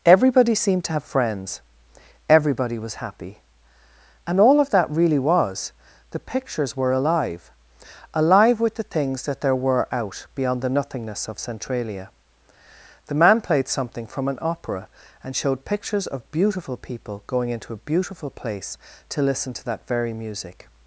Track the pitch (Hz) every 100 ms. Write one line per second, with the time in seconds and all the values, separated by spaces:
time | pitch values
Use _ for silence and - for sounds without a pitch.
0 | 170 185 254 254 233 220 - 185 - 156
1 | - 139 117 101 95 - _ _ _ -
2 | - _ - 156 147 131 120 113 110 -
3 | 110 - 90 101 _ _ _ _ _ _
4 | _ _ - 185 220 294 277 196 160 151
5 | 170 147 135 175 107 95 - _ - _
6 | _ 160 - 262 254 - 135 131 127 131
7 | 143 170 113 85 - _ _ _ - -
8 | - 156 160 190 226 220 226 - 214 160
9 | 139 131 - 139 135 131 131 127 - 127
10 | 104 - - - 127 127 127 135 135 127
11 | 110 104 - 104 - 110 - 127 113 98
12 | 95 _ _ _ _ _ - - - -
13 | - 143 175 226 - 147 127 - 123 120
14 | 113 - 135 135 165 170 - 95 98 _
15 | - _ 131 127 143 131 - 208 - 208
16 | 185 131 - 156 208 196 - 123 - 117
17 | - 101 - 127 123 117 - 110 - 160
18 | 185 180 143 - 120 101 - - - -
19 | _ - 139 131 131 120 127 110 - 120
20 | 120 113 110 104 90 - - _